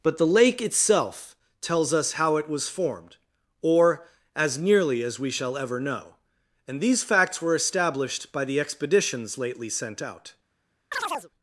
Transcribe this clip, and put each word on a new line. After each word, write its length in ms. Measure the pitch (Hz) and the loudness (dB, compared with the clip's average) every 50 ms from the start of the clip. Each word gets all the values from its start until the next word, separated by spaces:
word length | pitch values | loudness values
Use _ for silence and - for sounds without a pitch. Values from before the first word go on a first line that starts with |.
| _ | _
But 140 | 160 156 | 0 2
the 100 | - 170 | 2 2
Lake 340 | 160 180 220 240 254 247 - | 4 6 6 6 6 4 2
itself 720 | 233 196 - - - - 208 175 123 95 - - - - - _ _ _ _ _ | -4 -2 0 0 4 4 4 2 2 -2 -6 -14 -18 -20 -20 _ _ _ _ _
tells 320 | - - 170 165 160 131 160 | -4 -2 0 0 2 2 0
us 200 | 156 143 - - | 0 0 -2 -2
how 240 | 151 160 160 156 | 0 2 2 2
it 120 | 151 151 156 | 0 0 -2
was 180 | 151 143 - | -4 -6 -6
formed, 500 | - - 185 180 147 110 87 82 87 - _ _ _ _ _ _ _ _ _ | -6 -4 -4 -4 -4 -4 -8 -14 -20 -20 _ _ _ _ _ _ _ _ _
or 460 | - 160 165 170 170 170 160 - - - _ _ _ _ _ | 0 2 4 6 6 4 4 0 -8 -20 _ _ _ _ _
as 220 | 147 156 147 123 | -2 -2 -2 -2
nearly 460 | 143 170 196 208 202 180 147 127 117 117 | -2 2 4 4 4 4 2 0 0 -2
as 160 | 120 113 123 | -4 -4 -4
we 100 | 135 135 | -6 -6
shall 280 | 123 - 135 123 131 | -4 -4 -6 -4 -4
ever 220 | 139 135 117 123 123 | -6 -6 -4 -4 -4
know, 360 | 135 143 131 104 80 85 _ _ _ _ _ _ _ _ _ _ _ - | -4 -4 -6 -6 -8 -14 _ _ _ _ _ _ _ _ _ _ _ -12
and 120 | 131 143 | -6 -2
these 220 | 175 247 262 - | 0 2 2 0
facts 380 | - - 220 190 185 185 - - | 0 2 4 4 4 4 0 -4
were 140 | 165 165 165 | 0 0 0
established 760 | 151 - - - 185 175 170 139 135 135 120 - - - _ | 2 0 -2 0 0 0 0 0 -2 -4 -4 -4 -10 -10 _
by 140 | - 143 139 | -6 -6 -4
the 160 | 131 139 143 | -2 -2 -2
expeditions 760 | 147 - - _ 143 143 180 202 - - - 123 113 101 - | -2 -2 -6 _ 0 2 4 4 4 2 -4 -6 -8 -10 -8
lately 320 | 131 127 120 123 - 120 110 | -6 -6 -6 -6 -8 -8 -8
sent 320 | - - 135 113 107 - | -6 -6 -6 -8 -8 -10
out. 340 | 147 123 92 82 _ - _ _ _ _ _ _ _ _ _ _ _ _ - 523 494 381 339 262 - 165 _ _ | -12 -12 -12 -16 _ -20 _ _ _ _ _ _ _ _ _ _ _ _ -6 -6 -4 -4 -6 -8 -10 -14 _ _